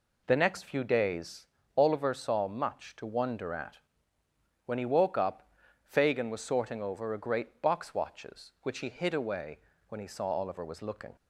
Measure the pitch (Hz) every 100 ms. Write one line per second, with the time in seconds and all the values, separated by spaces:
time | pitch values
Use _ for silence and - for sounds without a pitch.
0 | _ _ - 131 180 190 - 139 120 120
1 | 101 85 82 - - _ _ - 151 151
2 | 139 127 - 110 98 107 139 - - -
3 | 110 113 127 110 90 85 71 - _ _
4 | _ _ _ _ _ _ - 123 120 147
5 | 185 127 95 - _ _ _ _ _ -
6 | 147 127 117 110 - 131 113 113 101 95
7 | 113 107 120 117 - _ 151 165 - 101
8 | 76 - - - - _ 135 123 127 -
9 | 175 160 113 95 76 76 _ _ _ 107
10 | 98 - 98 87 95 90 82 80 107 104
11 | - 90